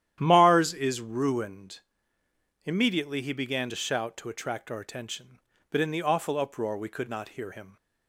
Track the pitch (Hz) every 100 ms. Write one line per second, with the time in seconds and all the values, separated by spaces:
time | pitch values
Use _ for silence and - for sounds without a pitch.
0 | _ - 151 175 175 170 160 165 135 120
1 | 113 117 139 123 104 98 95 - _ _
2 | _ _ _ _ _ _ - 180 240 180
3 | 147 139 131 135 123 131 123 117 - 127
4 | 113 - 120 - 131 113 - 113 101 127
5 | 117 - 127 127 _ _ _ 147 156 160
6 | 156 165 - 147 139 - 110 104 110 -
7 | 120 110 107 - 104 110 98 98 _ _